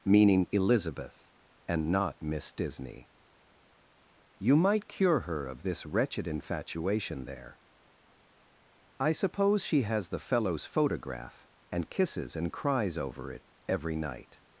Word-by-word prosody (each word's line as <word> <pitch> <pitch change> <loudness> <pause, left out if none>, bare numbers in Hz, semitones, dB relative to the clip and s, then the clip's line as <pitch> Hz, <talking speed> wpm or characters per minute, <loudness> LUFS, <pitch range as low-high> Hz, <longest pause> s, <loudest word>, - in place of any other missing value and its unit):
meaning 100 -2 +7
Elizabeth, 95 - 0 0.4
and 80 -1 0
not 95 0 0
Miss 75 -1 -4
Disney. 65 -2 -7 1.3
"You 125 +9 +5
might 200 +6 +4
cure 175 -9 +3
her 80 -5 -4
of 65 -1 -9
this - - -3
wretched - - -1
infatuation 80 0 -3
there. 60 -3 -13 1.4
I 150 +4 +3
suppose 200 +4 +2
she 145 -5 +3
has 105 -4 -2
the - - -4
fellow's 105 - 0
photograph, - - -2 0.2
and - - -3
kisses - - -1
and 85 +1 -2
cries 115 - 0
over 65 -3 -6
it - - -13 0.2
every 80 0 -1
night." 75 -5 -7
95 Hz, 125 wpm, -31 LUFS, 75-120 Hz, 1.4 s, meaning